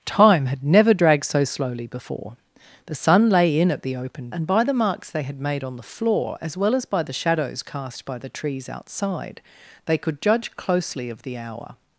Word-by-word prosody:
Time 200 -10 +6
had 135 +1 -5
never 210 +9 +7
dragged 155 -7 +4
so 145 -1 +2
slowly 125 -3 -4
before. 120 -2 -10 0.5
The 155 - -7
sun 185 - +5
lay 175 -6 +4
in 180 +2 +4
at 150 - -5
the 130 0 -4
open 130 0 -9
and 165 +1 -5
by 215 +5 +4
the 280 - 0
marks 220 -6 -1
they 155 -2 -4
had 140 0 -9
made 145 -1 -3
on 130 -1 -8
the 120 - -14
floor, 225 -1 -2
as 160 +1 -7
well 205 +5 +1
as 260 -1 0
by 185 -5 -1
the 135 - -10
shadows 155 -3 -1
cast 135 -3 -10
by 130 -2 -7
the 135 +2 -12
trees 135 -4 -6
outside, 195 -5 -7 0.4
they 160 0 +2
could 150 -3 -6
judge 220 +2 +1
closely 170 - -3
of 115 - -11
the 125 -2 -8
hour. 115 0 -11
150 Hz, 210 wpm, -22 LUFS, 130-185 Hz, 0.5 s, never